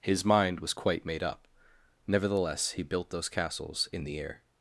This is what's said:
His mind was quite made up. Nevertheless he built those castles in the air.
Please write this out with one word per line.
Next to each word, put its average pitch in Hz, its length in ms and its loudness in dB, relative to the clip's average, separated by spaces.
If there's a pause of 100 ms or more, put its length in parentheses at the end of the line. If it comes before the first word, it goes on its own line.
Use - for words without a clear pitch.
His 95 240 0
mind 98 340 6
was 80 140 -4
quite - 340 -2
made 80 180 -4
up. - 240 -6 (600)
Nevertheless 98 640 2
he 90 120 -6
built 90 280 -4
those 85 180 -4
castles - 640 -4
in 82 120 -6
the 73 160 -6
air. - 240 -10 (180)